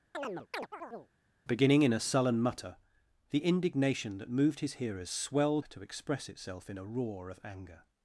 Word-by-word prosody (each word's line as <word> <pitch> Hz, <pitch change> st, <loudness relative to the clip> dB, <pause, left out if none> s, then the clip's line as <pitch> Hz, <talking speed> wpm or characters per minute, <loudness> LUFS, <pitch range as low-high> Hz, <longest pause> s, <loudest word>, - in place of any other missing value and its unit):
Beginning 135 Hz, +4 st, +6 dB
in 135 Hz, -6 st, +6 dB
a 110 Hz, -, 0 dB
sullen 125 Hz, 0 st, +3 dB
mutter, 100 Hz, -7 st, -2 dB, 0.5 s
the 145 Hz, -, +2 dB
indignation 135 Hz, -, +1 dB
that 110 Hz, +4 st, -12 dB
moved 140 Hz, +4 st, +2 dB
his 145 Hz, -2 st, -3 dB
hearers 105 Hz, -10 st, -6 dB
swelled 145 Hz, +5 st, +1 dB
to -, -, -16 dB
express -, -, -6 dB
itself 90 Hz, +1 st, -12 dB
in 95 Hz, -, -9 dB
a 95 Hz, -, -11 dB
roar 105 Hz, -5 st, -6 dB
of 95 Hz, 0 st, -13 dB
anger. 95 Hz, -5 st, -15 dB
120 Hz, 150 wpm, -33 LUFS, 95-140 Hz, 0.5 s, Beginning